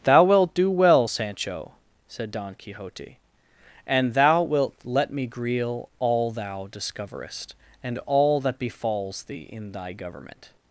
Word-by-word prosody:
"Thou 135 +5 +9
wilt 190 -2 +5
do 185 +2 +3
well, 180 -10 +6
Sancho," 105 -3 -5 0.3
said 110 -2 -9
Don 100 -3 -8
Quixote, 100 -3 -14 0.7
"and 130 -3 +1
thou 155 +5 +6
wilt 150 -4 -1
let 135 +4 -1
me 135 -3 -4
greal 120 0 -4
all 120 -1 +1
thou 100 -3 -8
discoverest, 105 -1 -9 0.3
and 125 0 -6
all 145 +1 +3
that 130 -1 -3
befalls 105 -5 -5
thee 140 - -13
in 110 -3 -12
thy 90 -2 -10
government." 90 -3 -15
120 Hz, 140 wpm, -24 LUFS, 105-140 Hz, 0.7 s, Thou